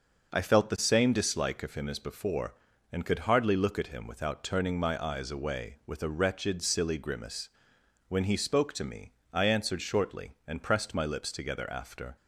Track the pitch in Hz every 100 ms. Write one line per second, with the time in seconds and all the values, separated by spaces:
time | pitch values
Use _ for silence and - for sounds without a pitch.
0 | _ _ _ 92 - 107 - 101 - 110
1 | 123 113 - 85 69 67 - - 71 73
2 | - - 104 76 58 - _ _ _ 87
3 | - 90 - 123 110 98 98 - - 62
4 | 57 - 76 - - 95 92 87 85 82
5 | 78 67 67 71 73 65 58 - - 76
6 | 80 78 92 - 101 90 - - 82 80
7 | 73 62 55 - - _ _ _ _ _
8 | _ 92 98 98 - 139 147 - 69 55
9 | 50 _ _ 90 101 110 - 90 - 104
10 | 92 - 50 - - 80 - 107 - 85
11 | 78 69 - - 71 67 60 64 - -
12 | 62 64